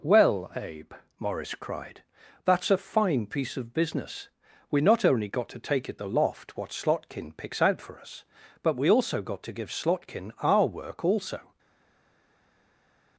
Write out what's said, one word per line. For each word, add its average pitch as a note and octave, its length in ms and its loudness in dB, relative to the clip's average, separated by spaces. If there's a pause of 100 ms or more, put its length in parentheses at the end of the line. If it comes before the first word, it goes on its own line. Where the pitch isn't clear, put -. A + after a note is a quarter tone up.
"Well, C#3+ 520 4
Abe," E2 380 -8 (260)
Morris F#2 340 -4
cried, - 480 -10 (420)
"that's - 280 2
a F#3+ 60 6
fine E3+ 500 0
piece C3+ 280 -6
of A#2 180 -6
business. - 560 -4 (420)
We C#3+ 100 4
not G3 240 6
only A#2+ 220 4
got A2+ 220 -4
to B2 100 -12
take C3 280 -2
it - 120 -10
the G#2 100 -8
loft A#2+ 500 -2
what G2 140 -8
Slotkin G2+ 680 -4
picks - 240 -8
out F3+ 200 2
for - 180 -16
us, - 240 -18 (400)
but D3+ 140 2
we C#3 120 2
also F#3+ 320 4
got G2 220 -8
to A2 100 -10
give G#2+ 180 -6
Slotkin A2 600 -4 (100)
our F3 260 4
work E2 360 -8
also." - 500 -2 (1700)